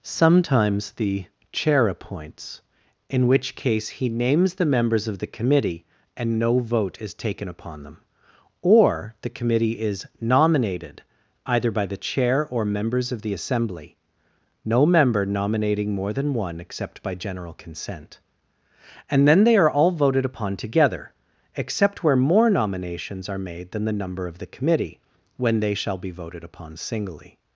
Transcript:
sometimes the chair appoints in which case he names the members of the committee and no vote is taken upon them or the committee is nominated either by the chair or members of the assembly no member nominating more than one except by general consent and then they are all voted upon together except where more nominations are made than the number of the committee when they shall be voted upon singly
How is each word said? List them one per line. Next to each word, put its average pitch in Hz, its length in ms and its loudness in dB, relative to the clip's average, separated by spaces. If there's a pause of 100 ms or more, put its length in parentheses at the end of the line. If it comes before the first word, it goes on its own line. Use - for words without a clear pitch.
sometimes 131 880 2
the 98 340 -2 (240)
chair 139 360 2
appoints - 760 -8 (440)
in 127 200 2
which 131 260 2
case 110 360 -2
he 127 200 -4
names 131 460 2
the 180 100 -2
members 117 420 2
of 101 120 -4
the - 80 -4
committee 113 580 0 (320)
and 113 220 -2
no 117 180 2
vote 110 420 -2
is 107 140 -10
taken - 340 -6
upon 78 360 -12
them 73 180 -18 (640)
or 113 580 4
the 123 80 -6
committee 113 500 0
is 104 280 -4 (120)
nominated 113 840 2 (420)
either 120 240 0
by 104 160 0
the 95 120 -6
chair 135 500 -2
or 117 180 -2
members 113 460 -2
of 113 100 -6
the 107 100 -4
assembly 95 640 -4 (720)
no 143 220 4
member 131 360 4
nominating 104 680 0
more 98 200 -2
than 139 200 -2
one 90 260 -4
except - 440 -10
by 95 100 -4
general 90 400 -8
consent - 680 -12 (880)
and 143 200 4
then 170 160 6
they 233 120 6
are 175 140 4
all 147 220 4
voted 139 340 0
upon 104 320 -4
together 113 560 0 (400)
except 196 500 -2
where 147 120 4
more 170 340 4
nominations 95 800 -2
are 98 100 -4
made 90 300 -8
than 107 160 -4
the 107 80 0
number 92 320 -4
of 85 140 -8
the 90 80 -8
committee 131 520 -2 (380)
when 117 220 0
they 104 160 0
shall 95 240 -4
be 95 100 -8
voted 85 340 -10
upon 80 320 -14
singly 87 640 -8 (180)